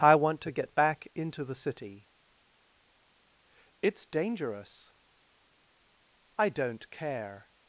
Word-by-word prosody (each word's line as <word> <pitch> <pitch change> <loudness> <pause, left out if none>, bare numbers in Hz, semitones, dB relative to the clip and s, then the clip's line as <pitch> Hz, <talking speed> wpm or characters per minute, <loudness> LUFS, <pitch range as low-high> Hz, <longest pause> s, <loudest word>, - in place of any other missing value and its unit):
'I 150 +1 +13
want 155 0 +3
to 160 - -3
get - - -4
back 150 0 +4
into 160 -3 -4
the 135 -1 -6
city.' 105 -7 -6 1.7
'It's - - +1
dangerous.' 155 - -4 1.5
'I 210 -1 +5
don't 120 - -3
care.' 110 -10 -7
150 Hz, 100 wpm, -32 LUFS, 115-155 Hz, 1.7 s, I